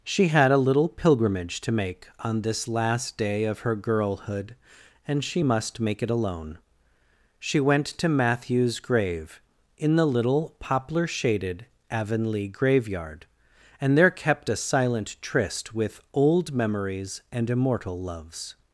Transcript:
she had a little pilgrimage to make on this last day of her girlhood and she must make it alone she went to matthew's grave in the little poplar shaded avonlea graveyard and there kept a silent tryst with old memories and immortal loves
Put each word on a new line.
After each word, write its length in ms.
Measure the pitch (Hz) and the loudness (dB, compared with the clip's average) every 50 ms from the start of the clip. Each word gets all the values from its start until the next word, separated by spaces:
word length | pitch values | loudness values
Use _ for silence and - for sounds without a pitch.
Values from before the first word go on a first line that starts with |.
| _ | _
she 260 | - - - 196 165 | -4 0 2 2 4
had 220 | 151 156 131 131 | 6 6 6 6
a 60 | 139 | 6
little 320 | 139 131 131 135 143 156 165 | 4 4 4 4 4 2 0
pilgrimage 720 | - - - 170 147 113 113 107 98 92 87 85 - - | -2 2 4 4 6 6 4 0 0 -2 -4 -8 -10 -6
to 100 | - - | -4 -2
make 360 | 113 110 98 92 90 _ - - _ - | 0 0 0 -2 -6 _ -18 -20 _ -8
on 220 | - 117 113 110 | -6 -2 -2 -2
this 260 | 104 110 110 - - | -2 -2 -4 -4 -4
last 500 | 120 113 113 113 113 117 123 127 - - | -4 -2 0 0 0 0 -2 -4 -8 -4
day 260 | - 110 104 104 104 110 | -4 -2 -2 0 0 0
of 160 | 107 104 - | -2 -2 -2
her 160 | - 120 113 | -2 -4 -4
girlhood 800 | 104 98 120 110 107 107 101 98 95 - - 104 101 104 107 120 _ _ _ - - - - _ _ _ | -2 -2 0 0 0 0 0 -2 -4 -6 -6 -6 -6 -6 -10 -16 _ _ _ -20 -20 -20 -20 _ _ _
and 160 | - 143 143 135 | -4 -4 -2 -4
she 200 | - - 180 | -2 -2 0
must 400 | 160 131 117 110 110 - - - | 2 2 2 0 -2 -4 -6 -4
make 220 | 113 107 107 - 123 | -2 -2 -2 -2 -2
it 80 | 110 | -2
alone 480 | 120 117 113 98 90 82 78 78 80 - _ _ _ _ _ _ _ _ _ _ _ _ _ _ _ _ | 0 0 0 -2 -4 -6 -8 -12 -14 -16 _ _ _ _ _ _ _ _ _ _ _ _ _ _ _ _
she 220 | - - - 156 | -8 -2 0 2
went 260 | 135 143 143 147 143 | 2 4 2 2 0
to 220 | - - - - 165 | -2 -6 -2 0 2
matthew's 720 | 151 135 123 117 120 123 - - 123 123 123 120 113 - | 2 4 2 2 0 -2 -2 -2 2 2 2 2 0 -4
grave 600 | - - 127 113 101 92 85 82 78 78 - - _ _ _ _ _ _ _ | -2 0 2 2 2 0 -4 -6 -10 -14 -18 -20 _ _ _ _ _ _ _
in 180 | _ 151 151 160 | _ 0 2 4
the 100 | 165 165 | 4 4
little 500 | 151 123 120 113 123 135 151 165 151 _ _ | 4 2 2 2 2 2 0 -2 -4 _ _
poplar 480 | - - 135 131 131 - 156 170 170 | -4 -2 -2 -2 -2 -2 -2 -2 -2
shaded 580 | 165 - - - 127 107 98 92 92 90 90 120 _ _ _ _ _ | -2 -4 -2 0 0 0 0 -2 -6 -8 -8 -12 _ _ _ _ _
avonlea 600 | - 113 110 101 113 110 113 110 107 104 101 98 | -4 -4 -2 -2 -2 -2 0 -2 -2 -2 -4 -6
graveyard 760 | 98 - 135 131 135 135 113 110 95 87 80 78 76 82 - _ _ _ _ _ _ _ _ - _ _ | -4 0 2 4 4 4 2 0 -8 -8 -8 -10 -14 -16 -20 _ _ _ _ _ _ _ _ -20 _ _
and 180 | 139 135 139 | 0 4 6
there 140 | 151 175 185 | 6 6 4
kept 380 | 180 - - 156 147 - - - | 4 0 0 0 0 0 0 -4
a 80 | 107 | -4
silent 600 | - - - - 135 127 123 120 113 101 - - _ | -4 -2 0 0 2 2 2 0 -2 -4 -6 -12 _
tryst 540 | - - - 135 104 87 - - - - 110 | -12 -2 0 0 0 0 -4 -10 -12 -8 -4
with 260 | 113 110 101 - - _ _ | -4 -4 -4 -4 -12 _ _
old 400 | - 143 139 151 165 180 170 151 | 0 2 4 4 4 2 0 -2
memories 680 | 139 123 117 107 104 101 98 98 95 95 95 95 - - _ _ | -2 -2 0 0 -2 -2 -4 -4 -6 -6 -8 -10 -12 -14 _ _
and 180 | - 120 117 113 | -6 -4 -2 -2
immortal 500 | 123 123 127 135 123 101 - - 90 90 | 0 0 2 0 0 -2 -4 -8 -8 -6
loves 540 | 92 90 85 82 78 82 - - - - - _ _ _ | -6 -8 -8 -10 -12 -16 -16 -16 -16 -16 -16 _ _ _